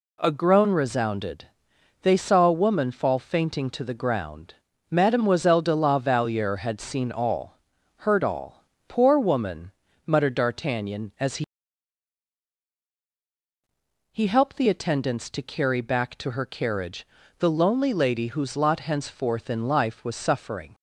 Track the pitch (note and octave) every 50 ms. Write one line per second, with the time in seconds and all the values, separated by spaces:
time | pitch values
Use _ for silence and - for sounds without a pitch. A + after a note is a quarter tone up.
0 | _ _ _ - D#3+ E3 D3+ C3 E3+ F3 F#3+ G3+ G#3+ G#3 F#3+ E3 C#3 A#2+ A#2 B2+
1 | A2+ G#2+ G#2 G2+ G2+ F2 D2+ D#2 - _ _ _ _ _ _ _ _ _ _ _
2 | - F#3 F#3+ F#3 - - G#3 F3+ F3 F3 E3+ D#3+ G3 A3 G#3+ E3 C3 B2 B2 -
3 | - C3+ C3 C3 - _ - E3 E3 D#3 - D#3 C3+ B2+ - - C3+ A2+ B2 A2+
4 | - B2+ A#2 G2+ E2 D2+ D2+ D#2 D#2+ - - _ _ _ _ _ _ _ D#3+ E3+
5 | F#3 G#3+ A3+ A#3+ A3+ G3+ F#3 E3+ F3 F3+ E3 E3+ D#3+ F3 D#3 D#3 D#3 C#3+ C#3 C#3
6 | B2 C3+ B2+ A#2+ A#2+ A#2 A2+ A2 G#2+ G2 G2+ F#2 F2 A#2 A2 G#2+ - - - C3+
7 | B2+ A#2+ - A2+ A#2+ A#2 F#2+ C#2 B1 - _ _ _ _ _ _ _ _ _ _
8 | - G#3 G#3 G3 D#3 A2 E2+ C#2 C#2 - - _ _ _ _ _ _ _ - A#3+
9 | B3 C4 D4 D4 A#3+ F#3 D3 B2 G#2+ F#2+ E2+ D#2 F2 F#2+ _ _ _ _ _ _
10 | _ - D#3 D3+ D3 C#3 B2 - B2 A#2+ A#2 - - D3+ B2 A2 G2+ G2+ G#2 G#2
11 | A2 G2 _ _ C3+ C#3 - - D3+ _ _ _ _ _ _ _ _ _ _ _
12 | _ _ _ _ _ _ _ _ _ _ _ _ _ _ _ _ _ _ _ _
13 | _ _ _ _ _ _ _ _ _ _ _ _ _ _ _ _ _ _ _ _
14 | _ _ _ - A3 F#3+ G3 C4 C#4 C#4 - - C4 A3 F3 _ - F3+ D3+ C#3
15 | - C#3 A#2+ A2+ - - - - C3 - - - C#3+ C3 B2+ B2 A#2+ - B2+ B2
16 | B2 - - _ - C#3+ A#2 C3 B2+ _ - - C3+ A#2 G#2+ G2 F2+ F2 - -
17 | - _ _ _ _ _ _ _ - E3+ D#3 D#3 E3 F#3+ A#3 C4 C#4 C#4 A#3 F3
18 | C#3+ B2+ B2 A2+ A#2 A#2 A#2 D3+ C#3 B2+ - C#3+ D3 D3+ D#3 - - E3 D3+ D3
19 | C#3 - - - - A#2+ A#2 A2+ - - A#2+ A2+ A2+ B2+ D3+ D3 A#2+ A2+ - -
20 | _ A#2+ A2+ - - - D3 - - - A2+ F#2 D#2 D2+ - _